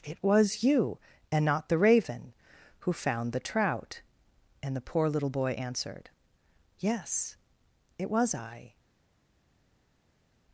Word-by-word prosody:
'It 155 +2 -10
was 210 +2 +4
you 260 -2 +3 0.3
and 155 0 +2
not 150 +1 +1
the 165 - +3
raven 200 - +4 0.5
who 180 - -1
found 120 -7 -3
the 130 - -2
trout,' 215 +2 -2 0.6
and 135 -1 -5
the - - -4
poor 155 +5 0
little 150 -2 -1
boy 130 -1 -1
answered: 125 -1 -6 0.7
'Yes; 205 -3 -2 0.6
it 190 +3 -5
was 230 +2 +2
I. 115 +1 -12
155 Hz, 120 wpm, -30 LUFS, 130-210 Hz, 0.7 s, was